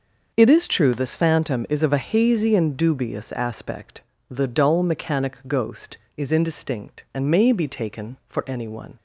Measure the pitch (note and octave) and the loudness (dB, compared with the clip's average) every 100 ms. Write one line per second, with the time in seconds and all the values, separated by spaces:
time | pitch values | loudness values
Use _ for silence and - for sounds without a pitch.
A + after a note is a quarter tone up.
0 | _ _ _ - A3+ D#4+ - - C#3+ A#2 | _ _ _ 4 6 6 2 2 2 2
1 | B2+ - E3 D#3+ D#3 B2+ A#2+ D3 D3 C#3 | -4 0 2 2 0 -4 -2 0 0 0
2 | - A3 A#3 A#3 A3 G#3 D#3+ C3 E3 C#3 | 0 2 2 2 2 2 2 2 0 0
3 | A#2 A2 - - A#2+ A2+ - A2+ - - | -4 -6 -8 -4 -4 -4 -8 -10 -12 -20
4 | _ _ _ B2 C3 A#2+ C#3+ E3+ F3+ D#3+ | _ _ _ -4 -2 2 4 4 0 -2
5 | - C#3 C3 - C3 C#3 A#2+ G#2+ - - | -2 -2 -2 -6 -4 -2 -2 -8 -18 -20
6 | _ - C3+ D#3+ E3 - - A2+ G#2+ - | _ -8 0 0 0 -4 -6 -6 -8 -20
7 | _ C3+ C#3 E3+ A#3+ G#3+ D3 - A2 - | _ -4 0 4 4 2 -2 -4 -6 -6
8 | G#2+ C3 _ - - B2+ A2+ A2 G#2+ - | -10 -12 _ -6 -4 -8 -6 -10 -12 -16